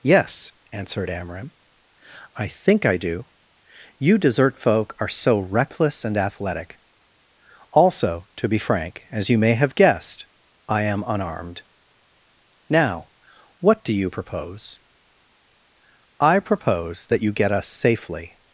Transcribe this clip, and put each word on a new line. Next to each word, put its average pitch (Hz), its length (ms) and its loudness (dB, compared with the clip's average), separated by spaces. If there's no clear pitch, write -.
"Yes," - 500 2
answered 98 380 -6
Amram, 87 420 -10
"I 107 120 -4
think 202 400 0
I 95 100 2
do; 85 300 -6
you 180 180 4
desert 131 400 2
folk 110 420 0
are 107 80 -2
so 113 320 2
reckless 117 640 -2
and 107 140 -2
athletic. 95 640 -6
Also, 120 640 2
to - 140 -4
be 107 80 0
frank, 90 540 -4
as 107 180 -4
you 120 80 4
may 110 160 4
have 131 220 0
guessed, 147 500 2
I 107 160 0
am 104 220 -2
unarmed. 87 560 -6
Now, 143 420 0
what 214 240 2
do - 80 -2
you 98 180 0
propose?" 90 720 -8
"I 170 200 4
propose 85 680 -4
that 113 160 0
you 107 100 0
get 101 220 0
us 98 160 -2
safely 85 680 -2